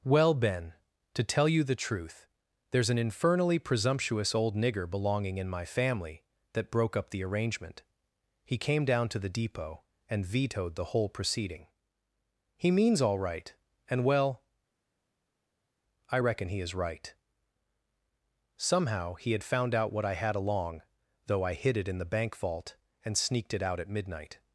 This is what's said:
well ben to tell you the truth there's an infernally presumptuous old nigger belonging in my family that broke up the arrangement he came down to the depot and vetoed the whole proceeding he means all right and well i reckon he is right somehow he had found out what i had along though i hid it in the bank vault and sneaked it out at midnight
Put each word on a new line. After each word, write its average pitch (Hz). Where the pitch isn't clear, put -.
well 151
ben 95
to 120
tell 147
you 160
the 131
truth -
there's 120
an 120
infernally 170
presumptuous 117
old 110
nigger 104
belonging 101
in 95
my 90
family 98
that -
broke 117
up -
the 95
arrangement 101
he 123
came 151
down 120
to -
the 98
depot 90
and 101
vetoed 101
the 87
whole 110
proceeding 90
he 175
means 208
all 104
right 87
and 127
well 139
i 127
reckon 117
he 98
is 87
right 85
somehow 110
he 113
had 104
found 123
out 110
what 104
i 98
had 107
along 98
though 98
i 90
hid 117
it 95
in 92
the 90
bank 110
vault 87
and 107
sneaked -
it 95
out 90
at 85
midnight 95